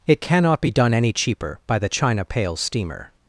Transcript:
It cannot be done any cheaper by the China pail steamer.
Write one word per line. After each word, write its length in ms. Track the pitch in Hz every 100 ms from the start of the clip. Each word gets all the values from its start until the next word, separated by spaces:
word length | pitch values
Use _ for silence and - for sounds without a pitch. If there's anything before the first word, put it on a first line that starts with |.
| -
It 140 | 151
cannot 400 | - 180 170 156
be 100 | 156
done 240 | 110 120
any 180 | 113 117
cheaper 480 | - - 104 80 71 -
by 120 | 110
the 100 | 101
China 360 | - 131 107
pail 320 | 92 123 95 82
steamer. 560 | - 120 87 - - _